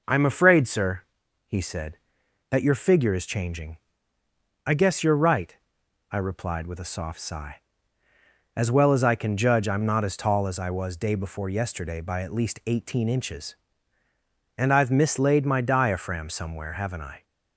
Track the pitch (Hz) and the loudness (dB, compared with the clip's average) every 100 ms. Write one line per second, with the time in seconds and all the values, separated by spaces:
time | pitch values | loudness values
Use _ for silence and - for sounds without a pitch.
0 | - 135 143 - 180 175 120 - 95 92 | 0 2 2 6 6 6 4 0 -2 -2
1 | _ _ _ _ _ 101 - 87 78 - | _ _ _ _ _ -4 -4 -8 -8 -12
2 | _ _ _ _ _ 131 147 135 - 180 | _ _ _ _ _ 0 2 0 4 4
3 | 117 92 - 107 87 82 78 82 _ _ | 4 0 -2 -6 -4 -6 -10 -14 _ _
4 | _ _ _ _ _ _ - 151 190 - | _ _ _ _ _ _ -2 2 2 2
5 | 160 147 165 127 85 _ _ _ _ _ | 2 4 4 2 -2 _ _ _ _ _
6 | _ 101 95 90 90 85 85 87 87 - | _ -4 -4 -4 -6 -6 -6 -10 -10 -8
7 | 80 - - 80 73 - _ _ _ _ | -8 -10 -10 -10 -10 -16 _ _ _ _
8 | _ _ _ _ _ - 117 131 143 135 | _ _ _ _ _ -4 2 4 6 6
9 | 123 117 110 101 123 117 104 101 110 110 | 4 2 -2 2 4 4 2 0 0 0
10 | 101 - 107 101 98 92 90 92 92 85 | 0 -2 0 0 0 -4 -4 -4 -6 -4
11 | 107 104 95 - 98 98 120 - 85 82 | -2 -2 -4 -6 -4 -4 -4 -6 -8 -6
12 | 82 92 92 110 113 - - 117 - 127 | -6 -6 -4 -4 -4 -4 -4 -4 -2 -2
13 | 113 127 - 73 - - _ _ _ _ | 0 -2 -4 -10 -12 -18 _ _ _ _
14 | _ _ _ _ _ - 135 139 131 131 | _ _ _ _ _ -2 2 4 4 2
15 | 151 - 139 147 139 131 120 131 123 92 | 2 2 2 2 2 0 0 2 2 -2
16 | - 85 78 - 80 80 78 92 98 87 | -4 -8 -8 -10 -8 -8 -8 -6 -6 -8
17 | 71 - _ _ _ | -12 -16 _ _ _